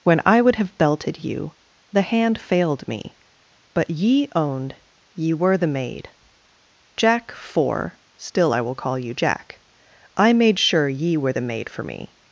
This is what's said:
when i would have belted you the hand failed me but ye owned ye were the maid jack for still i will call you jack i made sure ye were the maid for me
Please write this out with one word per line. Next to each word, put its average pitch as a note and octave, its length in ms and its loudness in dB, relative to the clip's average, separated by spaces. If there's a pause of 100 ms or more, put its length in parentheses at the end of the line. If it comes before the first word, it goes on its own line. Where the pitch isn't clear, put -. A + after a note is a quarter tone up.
when E3 220 4
i A3+ 160 6
would A#3+ 140 4
have G3 220 -4
belted D3+ 460 0
you D3 300 -6 (380)
the G3 100 2
hand A3+ 380 0
failed F3 480 0
me - 280 -10 (580)
but - 160 -2
ye A#3+ 440 0
owned C3+ 420 -4 (380)
ye D#3+ 200 -2
were F#3 240 2
the E3 80 0
maid C3+ 440 -6 (840)
jack A#3 360 0
for - 680 -4 (180)
still - 360 0
i A#2 80 2
will A#2+ 140 -4
call C3 240 -6
you B2 160 -8
jack - 460 -4 (560)
i A3 160 4
made A3+ 260 4
sure D3 300 2
ye D#3 280 -2
were C3+ 160 0
the C3 120 -2
maid A#2 280 -6
for - 140 -10
me - 320 -12 (160)